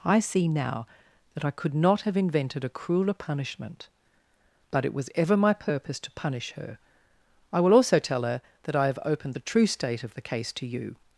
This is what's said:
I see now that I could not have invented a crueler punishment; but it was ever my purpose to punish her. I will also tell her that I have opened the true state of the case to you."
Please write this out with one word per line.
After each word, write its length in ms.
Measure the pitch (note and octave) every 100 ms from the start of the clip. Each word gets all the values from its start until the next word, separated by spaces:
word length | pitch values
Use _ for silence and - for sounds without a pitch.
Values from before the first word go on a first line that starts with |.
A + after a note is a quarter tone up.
I 160 | F3+ G#3+
see 280 | - F#3+ E3+
now 400 | D3+ B2 A2+ A#2 - _ _ _
that 100 | -
I 60 | C#3+
could 240 | - D#3+
not 260 | D3 F3 G3+
have 160 | G#3+ G3
invented 460 | F#3 D3+ C3+ C#3+
a 60 | B2+
crueler 440 | - - F3 F#3+
punishment; 760 | G3 - C#3+ C3 - B2 F3 - _ _ _ _ _ _ _ _
but 140 | C#3
it 80 | C3
was 160 | C#3 B2+
ever 220 | - E3 G3+
my 160 | G#3
purpose 460 | G3+ - C#3+ - C#3
to 120 | -
punish 420 | - D3+ B2 -
her. 260 | - - - _ _ _ _ _ _ _
I 60 | F3
will 140 | F3+
also 260 | A3+ B3 E3
tell 240 | - B2+
her 180 | A#2+ B2 _ _
that 120 | -
I 120 | C#3+ C#3
have 120 | C3
opened 300 | - D3+ C#3
the 60 | B2+
true 280 | - A3+ A3
state 360 | - C3 A#2
of 120 | A#2+
the 60 | -
case 320 | - A#2+ A2+
to 140 | - B2
you." 300 | A#2+ G#2+ - _